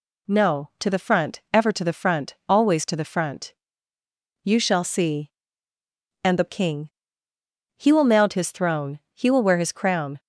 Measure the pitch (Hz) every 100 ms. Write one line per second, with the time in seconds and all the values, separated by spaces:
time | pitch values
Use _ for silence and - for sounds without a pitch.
0 | _ _ - 208 196 143 147 _ 202 185
1 | - 202 156 - _ 214 220 202 170 -
2 | 190 160 135 - - 196 226 160 - 156
3 | 156 180 156 131 - _ _ _ _ _
4 | _ _ _ _ 196 226 - 185 175 -
5 | 170 147 147 _ _ _ _ _ _ _
6 | _ _ 185 180 180 - 180 147 151 _
7 | _ _ _ _ _ _ _ _ 285 311
8 | 269 214 208 190 170 - 175 156 139 147
9 | _ _ 247 269 196 175 170 - 196 180
10 | 143 147